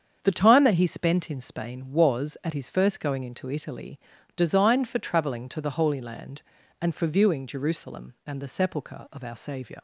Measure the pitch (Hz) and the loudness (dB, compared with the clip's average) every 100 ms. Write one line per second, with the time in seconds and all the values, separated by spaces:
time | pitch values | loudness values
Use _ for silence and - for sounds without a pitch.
0 | _ _ 202 - 208 254 277 175 180 - | _ _ 0 4 8 8 6 4 2 2
1 | 170 175 - 139 - - 117 127 131 143 | 0 0 -2 -8 -6 -8 -8 -8 -4 4
2 | 156 120 147 - 165 151 127 - 196 - | 4 4 -4 -4 -4 -4 -2 0 0 0
3 | 147 135 127 123 131 147 - 127 123 139 | -4 -2 -6 -8 -6 -6 -6 -8 -10 -14
4 | _ - _ - 170 190 202 254 247 233 | _ -20 _ -2 2 4 4 4 0 -4
5 | - 170 147 120 123 - 147 147 156 139 | 0 0 0 -6 -6 -6 -4 0 0 0
6 | 120 113 131 139 _ _ _ _ 170 - | -6 -10 -12 -14 _ _ _ _ -4 0
7 | 160 156 208 143 131 135 147 160 - - | 0 4 4 2 -4 -4 -2 -4 -8 -12
8 | 127 - - 139 139 - 185 151 - - | -14 -14 -8 -8 -6 0 0 0 -8 -14
9 | 113 131 120 120 - 135 123 - | -14 -12 -10 -8 -8 -8 -8 -12